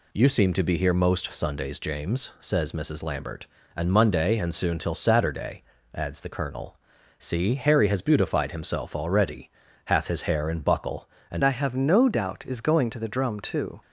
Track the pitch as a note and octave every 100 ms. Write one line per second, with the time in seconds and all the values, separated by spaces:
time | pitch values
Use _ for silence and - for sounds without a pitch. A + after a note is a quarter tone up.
0 | _ F#2+ C3 - F#2+ F2+ E2+ E2 F#2 F2
1 | F2+ F2+ - - D#2+ D2 C#2 C#2 D#2+ D2
2 | D2+ C3 - - - F#2+ D2+ D#2+ D2+ D#2
3 | D#2+ C#2+ C#2+ - - _ _ - F2 G2
4 | A2+ E2+ E2+ A2 F2 - F2+ D#2+ F2 D#2+
5 | - A2+ E2+ C#2 G#1+ - _ _ _ D2+
6 | D2 D#2 - - D2+ A#1+ G1+ _ _ _
7 | _ _ - E2+ F#2+ C3 D3 D3+ G2+ G2
8 | - D#3 F#2 E2+ C#2+ E2+ D#2+ D#2+ - -
9 | D#2+ G2 F#2+ - - _ _ _ - F2+
10 | - E2+ - D#2 D#2 E2 D#2 E2 - D2+
11 | _ _ _ - C3+ B2+ C#3 B2+ C3+ G3+
12 | C4 B2+ F#2+ - - A#2+ D3+ D#3+ A#2+ A2+
13 | G#2+ B2+ C3 G#2+ - D#3 G#2+ - _